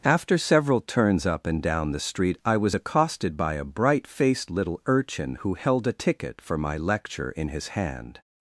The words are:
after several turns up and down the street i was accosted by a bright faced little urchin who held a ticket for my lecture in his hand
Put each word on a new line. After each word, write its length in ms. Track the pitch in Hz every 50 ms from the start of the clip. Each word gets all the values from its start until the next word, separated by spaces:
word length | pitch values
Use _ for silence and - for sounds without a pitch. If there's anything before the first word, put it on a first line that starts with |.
| -
after 340 | 139 156 170 - - 190 160
several 420 | - - 160 156 147 143 131 113
turns 460 | - - - 123 113 104 98 85 85
up 180 | 92 82 78 -
and 160 | 85 82 80
down 300 | 76 85 80 80 78 76
the 80 | 71 73
street 400 | - - - - 92 90 87 - _
i 140 | 113 110
was 180 | 107 104 104
accosted 640 | 95 98 _ - - 151 156 160 - - - 87 76
by 180 | 78 85 78 78
a 100 | 73 71
bright 420 | 71 73 107 113 139 147 139 -
faced 420 | - - - 143 131 131 - - -
little 320 | 87 95 98 85 82 - _
urchin 520 | - 131 135 135 - - - 76 65 64 -
who 140 | - 101 92
held 340 | - - 139 127 127 110 127
a 100 | 110
ticket 420 | - - 180 160 _ - 65 - -
for 200 | - - 87 78
my 180 | 73 73 76
lecture 540 | 78 80 92 104 104 _ - - - 67 65
in 180 | - 80 80 73
his 200 | 69 76 - -
hand 520 | - 107 98 76 65 62 58 58 60 - _ _ _ _